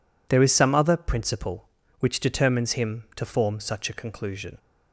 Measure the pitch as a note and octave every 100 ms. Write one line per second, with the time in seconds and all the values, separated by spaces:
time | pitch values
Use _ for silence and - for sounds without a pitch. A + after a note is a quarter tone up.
0 | _ _ _ C3 C3 - C3+ C#3+ D3+ E3
1 | - A#2 - A2+ G2+ F2+ _ _ _ _
2 | B2+ - C3 - C3+ B2 A#2 - A2+ A2+
3 | - - A#2+ C3 G#2 G#2 - G#2+ - -
4 | A#2 - G#2 F#2+ F2+ - _ _ _